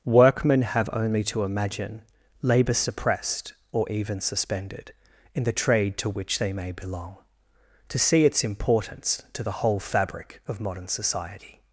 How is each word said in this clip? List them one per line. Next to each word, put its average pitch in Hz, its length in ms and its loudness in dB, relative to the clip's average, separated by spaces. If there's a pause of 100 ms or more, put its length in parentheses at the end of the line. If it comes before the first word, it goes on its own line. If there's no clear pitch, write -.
Workmen 131 580 6
have 113 300 0
only 110 320 0
to 110 180 -2
imagine 104 580 -4 (400)
labour 123 320 4
suppressed - 800 -2 (180)
or 113 180 0
even 104 300 -4
suspended - 720 -6 (420)
in 131 80 -2
the 117 100 0
trade 104 440 2
to - 120 -4
which 98 300 -4
they 101 140 -2
may 92 180 -6
belong, 92 460 -10 (720)
to - 120 -4
see 160 260 4
its - 180 2
importance - 800 -2 (120)
to - 100 -8
the 104 100 -4
whole 107 280 0
fabric - 680 -4
of 104 140 -8
modern 92 260 -6
society. 92 760 -8 (120)